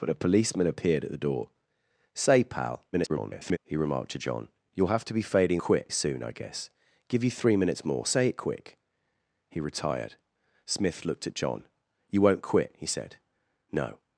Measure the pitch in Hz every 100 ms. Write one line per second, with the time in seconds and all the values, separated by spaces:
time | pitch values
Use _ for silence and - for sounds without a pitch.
0 | 78 78 90 101 113 - 85 - 90 78
1 | - - 73 64 - _ _ _ _ _
2 | _ - - 131 117 - 62 60 _ 87
3 | 82 76 52 - - 87 _ 76 76 67
4 | 52 67 65 58 55 _ _ - 92 110
5 | - 113 104 98 90 87 - 92 - -
6 | 78 64 58 - 53 - - _ _ _
7 | _ 120 123 - 120 101 87 - 78 65
8 | - 135 123 - - 50 - _ _ _
9 | _ _ _ _ _ 85 73 - 78 65
10 | 53 - _ _ _ _ - - 95 -
11 | 82 - 87 - 73 53 - _ _ _
12 | _ 98 101 90 - 98 73 _ 76 -
13 | 53 - _ _ _ _ _ 78 62 50
14 | _